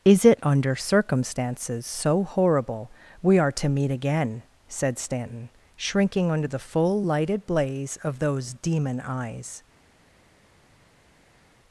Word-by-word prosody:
"Is 195 +1 +8
it 230 - +9
under 135 -2 +2
circumstances 125 - -1
so 155 +8 +1
horrible 140 - 0 0.3
we 190 +2 +6
are 155 -6 +4
to 140 +3 -2
meet 140 0 0
again?" 135 -3 -2 0.3
said 130 -4 -3
Stanton, 120 -2 -7 0.3
shrinking 195 - +1
under 155 -1 -1
the 135 - -6
full 175 +9 0
lighted 175 +4 -1
blaze 140 -5 -2
of 150 -5 -5
those 135 -4 -2
demon 140 -3 -2
eyes. 110 - -8
140 Hz, 120 wpm, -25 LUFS, 125-170 Hz, 0.3 s, it